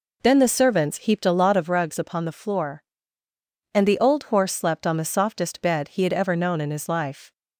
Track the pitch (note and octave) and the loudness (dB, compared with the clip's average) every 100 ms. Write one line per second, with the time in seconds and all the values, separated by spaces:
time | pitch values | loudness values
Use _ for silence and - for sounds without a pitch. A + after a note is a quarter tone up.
0 | _ _ A3+ C#4 B3+ - B3+ G3 D3+ - | _ _ 4 6 4 4 2 4 -2 -2
1 | - G#3+ F#3 F3 F#3 G3 D#3+ F3 E3+ - | -2 0 2 2 2 2 0 -2 -2 -6
2 | - E3+ E3 - G#3+ G3 D3+ C#3+ _ _ | -6 -6 -6 -8 -6 -4 -6 -10 _ _
3 | _ _ _ _ _ _ _ G#3 G3 - | _ _ _ _ _ _ _ 0 2 4
4 | B3 D4 - G#3 F#3+ - E3+ D#3+ F3 D#3+ | 2 2 0 0 0 -2 -4 -2 -2 -2
5 | D#3+ - G#3 - F3 - F3 D#3+ D3 - | -2 -2 -2 -4 -8 -4 -2 -2 -4 -4
6 | F#3 F3 F#3+ E3+ F3 E3+ D3 D3+ - E3+ | -2 0 -2 0 -2 -2 -4 -6 -4 -4
7 | C#3+ D3 - _ _ | -4 -10 -20 _ _